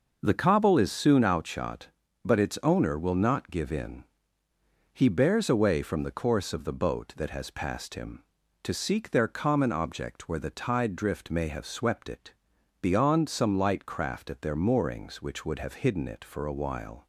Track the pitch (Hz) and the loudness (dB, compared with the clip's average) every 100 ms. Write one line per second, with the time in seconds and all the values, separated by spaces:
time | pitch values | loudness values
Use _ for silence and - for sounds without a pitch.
0 | _ _ 101 - 175 208 208 165 92 - | _ _ 0 2 4 6 6 6 4 2
1 | 147 139 110 87 - - 60 58 - _ | 4 6 6 2 -2 -6 -6 -10 -18 _
2 | _ _ - 110 101 - 151 185 98 73 | _ _ 2 2 2 0 0 2 2 0
3 | 87 90 110 135 - 87 69 76 57 64 | -2 2 2 0 -4 -6 -4 -4 -6 -12
4 | - _ _ _ _ _ _ _ _ - | -18 _ _ _ _ _ _ _ _ 2
5 | 131 87 143 226 196 120 104 78 69 80 | 4 6 4 4 2 4 4 4 0 -4
6 | 69 - 120 117 - 82 71 67 90 62 | -4 -2 0 0 0 -6 -6 -2 0 -2
7 | 58 - 73 71 65 - 71 60 - - | -8 -8 -6 -6 -10 -8 -6 -6 -10 -10
8 | 58 57 _ _ _ _ - 92 - 214 | -10 -14 _ _ _ _ -8 -6 -2 -2
9 | - 135 113 - 151 147 131 80 82 - | 0 0 0 0 0 2 2 0 -4 -6
10 | 60 - - 80 71 - - 123 120 87 | -10 -10 -6 -4 -6 -8 -4 -2 -2 -2
11 | 104 90 - 82 80 73 - - 117 - | -2 -2 -2 -2 -2 -6 -10 -4 -2 -2
12 | - - - _ _ _ _ _ 92 98 | -8 -14 -14 _ _ _ _ _ 2 4
13 | 139 160 156 - 113 95 98 95 - - | 4 2 0 0 0 2 2 0 -4 -6
14 | 71 60 - 67 78 76 101 127 76 57 | -4 -6 -10 -6 -4 0 2 2 0 -4
15 | 52 - 71 - 80 71 69 - 135 90 | -14 -10 -10 -8 -8 -6 -8 -2 -2 0
16 | 64 57 - - 73 71 69 62 53 58 | -6 -10 -12 -8 -6 -4 -4 -6 -10 -14